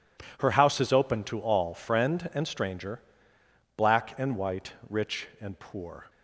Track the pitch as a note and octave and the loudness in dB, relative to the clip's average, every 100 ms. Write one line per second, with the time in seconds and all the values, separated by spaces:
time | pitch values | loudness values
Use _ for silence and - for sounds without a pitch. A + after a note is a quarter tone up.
0 | _ - - - C3+ B2 C#3+ - B2+ C3 | _ -20 -20 0 2 6 6 4 4 4
1 | C#3 A2+ G2 A2 A2+ G2+ E2+ D#2+ - A2+ | 4 -2 -4 -6 2 2 2 -6 0 2
2 | B2+ E3+ E3+ C#3+ D#3+ - G2 F#2 F#2+ A#2 | 2 -2 -4 -6 -6 -4 -4 -4 -10 -10
3 | _ _ _ _ _ _ _ - G#2+ A2+ | _ _ _ _ _ _ _ 0 4 4
4 | - - C3+ A2 F#2+ F#2+ - - F#2 G#2 | 0 -6 -6 -4 -4 -6 -10 -18 -6 -4
5 | G#2+ - - - G2+ F2+ - G#2 E2+ D#2 | -4 -6 -10 -14 -14 -12 -12 -12 -12 -14
6 | - _ | -20 _